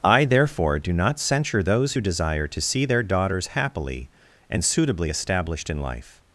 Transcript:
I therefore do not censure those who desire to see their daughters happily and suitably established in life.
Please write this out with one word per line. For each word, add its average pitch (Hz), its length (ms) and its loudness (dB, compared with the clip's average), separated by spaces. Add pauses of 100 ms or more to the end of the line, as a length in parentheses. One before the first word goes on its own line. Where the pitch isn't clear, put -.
I 120 220 6
therefore 123 540 2
do 87 140 -2
not 98 260 2
censure 139 420 0
those 113 320 0
who 139 100 -2
desire 78 460 -2
to - 140 -6
see 131 240 0
their 120 180 0
daughters 92 440 0
happily 69 640 -6 (400)
and 110 140 0
suitably 95 480 0
established 82 640 -4
in 76 100 -4
life. 62 400 -10 (140)